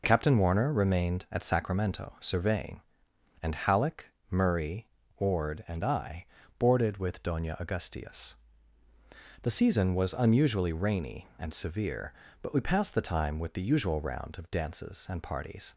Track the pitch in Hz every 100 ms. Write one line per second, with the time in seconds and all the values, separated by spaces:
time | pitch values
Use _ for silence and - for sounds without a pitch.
0 | - 113 151 120 92 95 135 131 98 92
1 | 87 90 - 92 - 85 - 92 104 -
2 | 50 - - 92 98 104 - - _ _
3 | _ _ _ _ 80 80 - 98 147 -
4 | - _ _ 92 92 85 78 101 - _
5 | _ _ 98 90 76 76 - 85 104 131
6 | - 82 - - - _ 120 127 110 98
7 | 92 - - 82 82 - 85 90 - -
8 | - - - - _ _ _ _ _ _
9 | _ - - - 120 - 240 117 92 90
10 | 92 - 117 117 151 107 90 80 101 101
11 | 65 - - - 80 - 82 90 98 57
12 | 50 - - - - 143 - 190 202 -
13 | - 82 73 78 85 - 98 151 95 78
14 | 73 64 - 80 85 87 78 - - -
15 | - 87 - 67 - - -